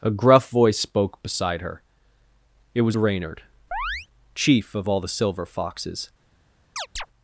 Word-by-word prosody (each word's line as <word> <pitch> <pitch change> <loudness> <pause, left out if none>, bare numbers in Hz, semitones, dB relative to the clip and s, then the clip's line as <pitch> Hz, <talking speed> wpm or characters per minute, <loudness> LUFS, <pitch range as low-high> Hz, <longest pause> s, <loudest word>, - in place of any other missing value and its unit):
a 110 - +2
gruff 125 +4 +7
voice 115 -3 +4
spoke 100 -3 -1
beside - - -3
her. - - -10 0.9
It 120 - +1
was 115 -1 +2
Reynard, 95 -7 -1 0.9
chief 120 -8 +3
of 105 0 -4
all 100 -1 +1
the 90 - -8
silver 90 -3 -2
foxes. - - -7
105 Hz, 125 wpm, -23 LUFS, 95-115 Hz, 0.9 s, gruff